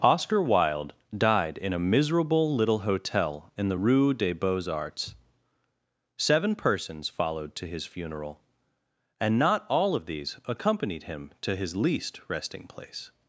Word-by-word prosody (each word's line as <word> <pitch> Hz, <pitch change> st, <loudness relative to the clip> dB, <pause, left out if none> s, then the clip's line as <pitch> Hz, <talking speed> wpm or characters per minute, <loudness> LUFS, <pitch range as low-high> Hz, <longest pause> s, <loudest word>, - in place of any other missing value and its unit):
Oscar 200 Hz, +5 st, +5 dB
Wilde 75 Hz, -, +2 dB, 0.2 s
died 100 Hz, -8 st, +3 dB
in 95 Hz, -1 st, -3 dB
a 85 Hz, -, -2 dB
miserable 155 Hz, -, +3 dB
little 110 Hz, -2 st, +3 dB
hotel 95 Hz, -6 st, -2 dB
in 100 Hz, -1 st, -1 dB
the 95 Hz, -1 st, 0 dB
Rue 130 Hz, +8 st, +4 dB
des 105 Hz, -8 st, -1 dB
Beaux 95 Hz, +1 st, -1 dB
Arts. 75 Hz, -1 st, -5 dB, 1.0 s
Seven 180 Hz, +9 st, +4 dB
persons 80 Hz, -, -1 dB
followed 80 Hz, -2 st, -4 dB
to -, -, -7 dB
his 85 Hz, -3 st, -7 dB
funeral, 75 Hz, -3 st, -9 dB, 0.8 s
and 110 Hz, +1 st, +2 dB
not 170 Hz, +9 st, +4 dB
all 195 Hz, 0 st, +3 dB
of 80 Hz, -, -2 dB
these 75 Hz, -3 st, -6 dB
accompanied 120 Hz, -, -1 dB
him 75 Hz, -4 st, -10 dB
to 100 Hz, -, -1 dB
his 95 Hz, -2 st, -5 dB
least -, -, -1 dB
resting -, -, -6 dB
place. -, -, -13 dB
95 Hz, 145 wpm, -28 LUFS, -, 1.0 s, Oscar